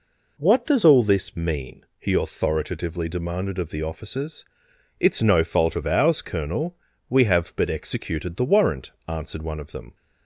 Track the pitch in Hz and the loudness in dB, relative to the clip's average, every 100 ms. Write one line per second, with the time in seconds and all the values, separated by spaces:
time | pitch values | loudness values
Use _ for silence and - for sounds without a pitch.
0 | _ _ _ _ 151 247 - 277 170 135 | _ _ _ _ 2 2 4 4 6 6
1 | 104 98 - - 82 73 64 - _ _ | 6 2 0 -4 -2 -2 -6 -16 _ _
2 | - 90 80 - 80 78 76 80 87 82 | 0 0 0 -2 0 0 -2 -6 -6 -4
3 | 82 87 85 87 98 92 82 78 78 - | -4 -4 -4 -4 -4 -4 -6 -4 -6 -6
4 | 104 135 151 - - _ _ _ _ _ | -8 -6 -8 -10 -18 _ _ _ _ _
5 | 180 - 110 87 80 90 82 85 78 90 | 0 2 4 4 2 2 2 0 -2 2
6 | 151 156 - 85 76 101 170 _ _ _ | 2 0 -4 -6 -4 -4 -4 _ _ _
7 | _ 131 110 87 82 - 85 78 - 120 | _ 2 4 2 0 -4 -2 -2 -4 -6
8 | - 78 87 82 131 202 143 69 - _ | -4 -6 -4 -4 2 2 2 -2 -10 _
9 | - 80 76 80 80 78 73 69 57 _ | -8 -8 -6 -8 -6 -8 -8 -12 -14 _
10 | _ _ | _ _